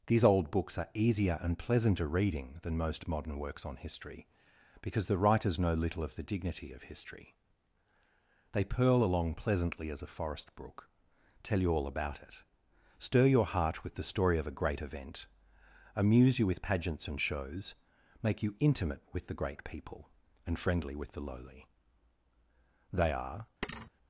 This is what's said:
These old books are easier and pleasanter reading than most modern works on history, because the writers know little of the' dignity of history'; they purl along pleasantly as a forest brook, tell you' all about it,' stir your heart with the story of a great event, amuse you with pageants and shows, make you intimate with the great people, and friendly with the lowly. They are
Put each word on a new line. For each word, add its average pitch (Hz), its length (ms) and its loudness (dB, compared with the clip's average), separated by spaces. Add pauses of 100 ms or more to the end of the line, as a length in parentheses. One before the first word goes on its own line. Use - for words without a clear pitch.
These 117 160 4
old 95 280 6
books - 260 0
are 87 160 -6
easier 104 480 2
and 85 180 -2
pleasanter 107 480 2
reading 78 560 -2
than 80 140 -2
most 80 300 -2
modern 78 300 -4
works 71 280 -8
on 67 120 -8
history, - 500 -6 (540)
because 98 260 -2
the 101 100 2
writers 104 420 4
know 85 160 2
little 80 280 -2
of 76 120 -8
the' - 80 -8 (100)
dignity 85 400 -6
of 62 100 -16
history'; - 520 -10 (1160)
they 101 100 2
purl 127 400 4
along 87 320 2
pleasantly 85 560 -2
as 71 100 -8
a 80 80 -12
forest - 460 -8
brook, - 340 -16 (540)
tell 98 180 0
you' 90 140 4
all 73 100 0
about 71 380 -6
it,' - 180 -20 (560)
stir 131 300 4
your 127 180 6
heart 82 380 0
with - 100 -10
the - 160 -4
story 90 300 4
of 73 80 -4
a 69 100 -8
great 76 240 -2
event, 71 460 -10 (680)
amuse 120 440 6
you 110 80 4
with 90 160 -2
pageants 85 440 -2
and 69 140 -6
shows, 73 540 -6 (480)
make 107 180 0
you 104 180 -2
intimate 98 440 2 (100)
with - 160 -6
the 82 60 -6
great 73 320 -6
people, - 420 -12 (380)
and 85 120 -2
friendly 80 380 0
with 73 160 -8
the - 100 -10
lowly. 65 460 -12 (1200)
They 85 220 2
are 67 380 -6 (600)